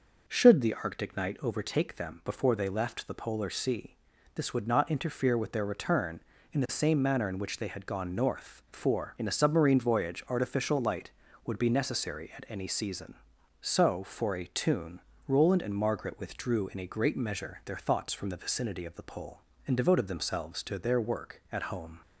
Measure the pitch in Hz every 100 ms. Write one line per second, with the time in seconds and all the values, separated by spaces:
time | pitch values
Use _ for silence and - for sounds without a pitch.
0 | _ _ _ - 247 170 117 - 101 -
1 | 98 - 92 - 131 107 - 147 180 -
2 | 82 80 - - 131 107 98 101 120 -
3 | - - - 110 98 - - 117 - _
4 | _ _ _ - - 123 107 120 147 151
5 | 160 - 131 120 107 110 104 101 - 160
6 | 87 82 _ _ _ 151 131 - 151 151
7 | 135 135 101 95 101 - 107 - 95 101
8 | 90 90 127 - - - _ - 143 104
9 | 78 - 110 - 147 160 143 135 117 113
10 | 85 85 - 123 123 139 - 147 113 90
11 | - _ _ - - 107 120 127 131 120
12 | - 76 82 - - 104 95 - 101 92
13 | - - - _ _ _ - - 160 92
14 | 95 - 110 92 87 - - 110 82 87
15 | - - - 135 165 185 107 101 107 104
16 | 95 - 92 - 127 113 95 98 92 110
17 | 123 151 110 101 - 90 - 95 - 120
18 | - - 101 90 - - 117 90 82 -
19 | - - - - _ _ - 123 131 175
20 | 95 87 - 90 80 - - 98 113 123
21 | 110 113 - - _ 104 - 95 82 82
22 | - _